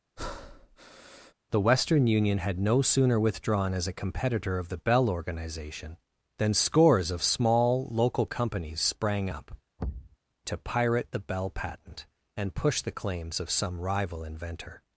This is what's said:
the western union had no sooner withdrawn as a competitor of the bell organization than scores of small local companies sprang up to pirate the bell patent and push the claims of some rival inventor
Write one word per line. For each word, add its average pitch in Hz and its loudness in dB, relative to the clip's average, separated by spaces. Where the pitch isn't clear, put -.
the 104 4
western 131 4
union 107 4
had 92 -2
no 110 4
sooner 127 4
withdrawn 104 0
as 92 -2
a 90 -6
competitor 98 -2
of 87 -4
the 90 -4
bell 120 2
organization 80 -6
than 107 2
scores 113 4
of 87 -4
small 120 2
local 117 2
companies 87 -4
sprang 101 0
up 71 -8
to - -6
pirate 120 0
the 107 -4
bell 95 -4
patent - -10
and 101 -4
push - 0
the - -8
claims 85 -6
of 85 -6
some 90 -4
rival 92 -4
inventor 80 -10